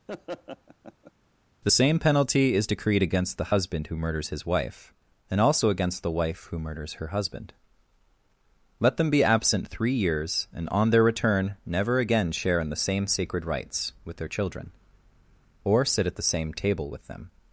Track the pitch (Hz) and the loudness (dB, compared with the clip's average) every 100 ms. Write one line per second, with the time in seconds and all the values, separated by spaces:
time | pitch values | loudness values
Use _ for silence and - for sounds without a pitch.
0 | - 196 - 175 - - _ - - _ | -12 -14 -10 -12 -12 -18 _ -20 -20 _
1 | - _ _ _ _ _ 104 - 135 160 | -20 _ _ _ _ _ 0 4 4 4
2 | 160 143 139 139 135 101 107 104 110 101 | 4 4 2 2 4 2 0 -2 2 2
3 | 90 90 90 - - 101 90 80 76 80 | 2 0 -2 -4 0 0 0 -6 -4 -4
4 | 82 80 76 76 85 85 60 - - _ | -2 -4 -6 -8 -2 -2 -2 -10 -20 _
5 | _ _ _ 98 117 151 110 95 90 - | _ _ _ 2 2 4 2 2 -2 -2
6 | 87 82 82 82 - 85 80 76 78 - | -4 0 -2 -4 -8 -8 -6 -8 -10 -10
7 | 76 101 101 - - _ _ _ _ _ | -6 -4 -6 -10 -14 _ _ _ _ _
8 | _ _ _ _ _ _ _ _ 117 - | _ _ _ _ _ _ _ _ 2 2
9 | 160 143 101 110 - 98 - - 113 131 | 2 4 4 4 2 -2 -4 -2 0 2
10 | 92 78 80 - - - 82 101 110 113 | 2 0 -2 -6 -8 -8 -2 2 4 6
11 | 113 113 113 98 95 101 - 87 104 127 | 4 4 0 2 0 -6 -4 -2 0 0
12 | 110 113 87 82 95 87 78 73 - 98 | 2 2 2 0 2 2 0 -4 -2 -2
13 | 98 - 90 90 82 71 - - - - | -2 -2 -2 -4 -2 -6 -4 -8 -8 -10
14 | - - 80 - 95 - - - _ _ | -14 -8 -6 -4 -4 -6 -14 -18 _ _
15 | _ _ _ _ _ _ 98 110 135 - | _ _ _ _ _ _ 2 2 2 0
16 | 85 - - 82 80 - 101 95 71 - | 0 -2 -4 -2 -4 -2 -2 0 -4 -10
17 | - - 87 _ _ | -14 -16 -16 _ _